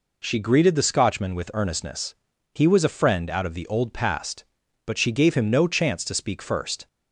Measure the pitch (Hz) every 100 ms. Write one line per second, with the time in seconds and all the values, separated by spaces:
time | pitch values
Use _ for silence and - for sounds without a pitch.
0 | _ _ - 117 104 135 180 151 - -
1 | 117 - 95 90 87 107 98 80 76 -
2 | - _ _ _ _ - 156 196 156 -
3 | 143 92 85 87 92 85 - 110 123 -
4 | 113 78 - - _ _ _ _ - -
5 | 123 113 165 139 107 127 170 - 160 87
6 | - 98 - 92 - 90 - - - _
7 | _